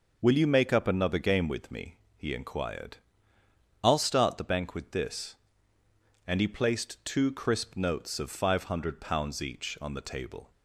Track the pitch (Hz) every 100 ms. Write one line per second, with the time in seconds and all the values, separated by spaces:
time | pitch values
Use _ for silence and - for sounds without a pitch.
0 | _ _ 120 139 156 135 127 117 107 92
1 | 92 90 95 95 82 62 - 55 50 -
2 | _ _ 78 62 65 - 62 50 50 -
3 | _ _ _ _ _ _ _ _ 113 151
4 | - 135 107 - 80 90 87 85 73 92
5 | 64 - - - _ _ _ _ _ _
6 | _ _ - 92 104 107 117 117 - -
7 | - 139 135 135 - 113 - 95 92 73
8 | - - 73 - 95 92 - 85 80 71
9 | - 80 73 69 71 60 - - 73 67
10 | - 69 60 50 - _